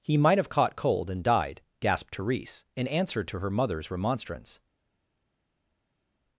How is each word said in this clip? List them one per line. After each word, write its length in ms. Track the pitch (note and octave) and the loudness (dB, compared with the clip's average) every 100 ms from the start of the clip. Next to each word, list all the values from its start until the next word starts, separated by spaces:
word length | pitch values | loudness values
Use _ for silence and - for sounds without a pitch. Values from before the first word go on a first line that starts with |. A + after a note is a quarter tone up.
"He 140 | - D3+ | 2 4
might 220 | D3+ G3 | 6 4
have 100 | - | 2
caught 260 | - A#2+ | 2 2
cold 360 | - C#3+ F#2 F2+ | 0 0 0 -2
and 120 | F#2 | -2
died," 380 | F2 A2+ C#2+ - _ _ | 2 2 2 -8 _ _
gasped 360 | G#2+ F2+ - | 0 0 -2
Therese, 500 | - G2 B2+ - - - | -6 -2 -2 -4 -8 -10
in 120 | - B2 | -6 -2
answer 360 | D#3 F#3+ A2+ | -2 -2 -2
to 160 | F2+ F#2+ | -4 -4
her 120 | G2 | -2
mother's 400 | G2+ B2+ D#2+ D#2 | 0 0 -2 -4
remonstrance. 680 | F2+ G#2 B2+ - C#2+ - - _ _ _ _ _ _ _ _ _ _ _ _ _ _ _ _ _ | -4 -2 -2 -6 -8 -8 -10 _ _ _ _ _ _ _ _ _ _ _ _ _ _ _ _ _